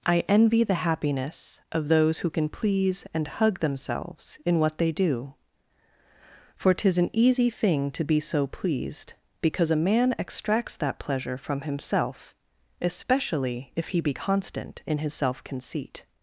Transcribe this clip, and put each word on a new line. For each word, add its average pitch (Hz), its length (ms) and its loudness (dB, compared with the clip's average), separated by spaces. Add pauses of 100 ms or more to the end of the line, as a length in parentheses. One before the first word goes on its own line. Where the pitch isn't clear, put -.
I 175 220 2
envy 226 360 6
the 196 120 2
happiness 147 840 -4 (100)
of 151 160 -2
those 160 320 4
who 170 100 0
can 156 200 0
please 190 640 0
and 160 140 -2
hug 214 320 0
themselves - 880 -4
in 175 140 4
what 156 200 2
they 165 120 2
do; 143 440 -2 (1200)
for 185 180 4
'tis 180 240 2
an 175 160 2
easy 240 380 4
thing 143 400 0
to 156 140 -2
be 151 160 2
so 143 260 0
pleased, 143 680 -6 (260)
because 160 300 2
a 156 60 4
man 226 420 2
extracts - 580 -2
that 143 220 -4
pleasure 131 380 -4
from 139 260 -6
himself, 139 720 -4 (460)
especially 135 920 -2
if 170 140 -4
he 170 120 0
be 143 140 -2
constant - 760 -4
in 151 120 0
his 151 160 -2
self - 320 -2
conceit. - 640 -8 (160)